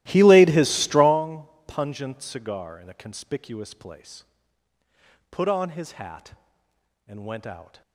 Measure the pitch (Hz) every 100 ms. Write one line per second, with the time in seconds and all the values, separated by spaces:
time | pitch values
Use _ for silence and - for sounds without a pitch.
0 | - 185 202 190 180 160 135 - - 147
1 | 147 156 160 160 147 _ - - 143 139
2 | 135 127 - 127 110 98 85 82 87 92
3 | 110 - - 139 - 113 104 - - 73
4 | - - _ _ _ _ _ _ _ _
5 | _ _ _ - 185 190 180 160 160 -
6 | 95 78 - - _ _ _ _ _ _
7 | _ 104 104 110 107 87 82 _ _